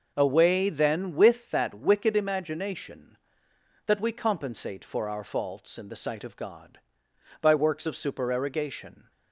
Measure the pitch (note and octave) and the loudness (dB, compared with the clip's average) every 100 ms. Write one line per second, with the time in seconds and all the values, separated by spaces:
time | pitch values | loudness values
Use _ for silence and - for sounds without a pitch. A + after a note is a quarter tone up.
0 | _ - C#3+ D3 E3+ F#3 G3 C#3+ D3 D#3+ | _ 0 4 6 6 4 0 2 2 2
1 | F#3+ D3 G#3+ A#3 - C#3+ A#2 G2+ C#3+ G#3 | -4 6 6 6 -2 -2 -2 -2 2 2
2 | A3+ G#3 G3 F#3+ E3+ D#3 G3+ F#3 - D#2 | 2 0 -2 -6 -6 -8 -6 -8 -12 -16
3 | D2 _ _ _ _ _ _ _ - G#3 | -20 _ _ _ _ _ _ _ -2 0
4 | A3+ A3+ A3+ G3 C3+ A2+ A2+ F#2+ - B2 | 0 -2 -2 -2 -4 -4 -4 -8 -6 -4
5 | G#2+ G#2+ G2+ C3 G2 G2+ - - G2+ A2 | -4 -6 -4 -4 -4 -10 -8 -8 -6 -2
6 | C3+ A2 A#2+ - G#2 E2+ E2 - _ _ | -2 -4 -10 -10 -12 -12 -20 -20 _ _
7 | _ _ _ - D#3 D#3 D#3 D3 D#3+ - | _ _ _ 0 4 4 2 0 -2 0
8 | D3 C#3 B2 B2+ C#3 C#3+ D3 - F2 F2 | -2 -2 -2 -2 -2 -4 -6 -8 -14 -20
9 | _ _ _ | _ _ _